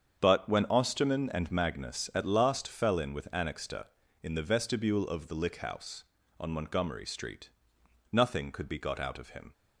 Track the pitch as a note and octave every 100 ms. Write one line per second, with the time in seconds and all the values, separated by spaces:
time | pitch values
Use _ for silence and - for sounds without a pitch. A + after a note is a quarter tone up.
0 | _ _ F#2+ F#2+ - G#2 - A#2 B2+ -
1 | C#3 C3+ C3+ F2+ E2 F2+ E2+ D2 B1+ -
2 | - F#2 F#2+ G#2+ B2+ C3+ - - A2+ F2
3 | C#2+ C#2+ - F2 D#2+ C#2 - G1+ - _
4 | _ _ E2 D#2+ D#2 A#2 - A#2+ G#2+ G#2
5 | - E2 D2+ D#2+ F2 - A1 G1+ - -
6 | _ _ _ _ E2 D#2+ D#2 F#2 F2 A1+
7 | - - A#1+ G1+ - _ _ _ _ _
8 | _ A2+ B2 D#2+ C#2+ - C#2 D#2+ D2 C#2
9 | C2+ B1+ - - - _ _ _